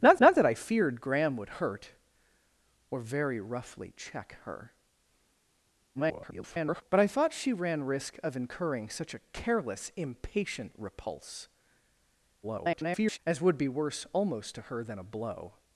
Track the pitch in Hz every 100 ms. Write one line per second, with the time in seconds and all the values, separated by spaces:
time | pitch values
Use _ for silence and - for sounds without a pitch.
0 | 277 359 269 349 151 113 - 226 165 120
1 | 135 139 156 123 98 - 147 101 - -
2 | _ _ _ _ _ _ _ _ _ 135
3 | 113 143 143 117 101 120 - - 92 -
4 | - 135 - - - - 117 _ _ _
5 | _ _ _ _ _ _ _ _ _ 135
6 | 156 - - - - 165 151 175 _ 190
7 | 208 277 311 - 269 208 175 156 135 135
8 | - - 160 127 123 - 170 127 107 -
9 | 160 117 _ - 233 226 127 98 - -
10 | 147 120 - 208 196 - 101 - 104 -
11 | 110 76 - - - _ _ _ _ _
12 | _ _ _ _ 104 107 170 165 160 180
13 | 214 - - 151 180 143 139 127 151 -
14 | - 185 202 117 - - - 120 117 101
15 | 92 110 113 90 85 - _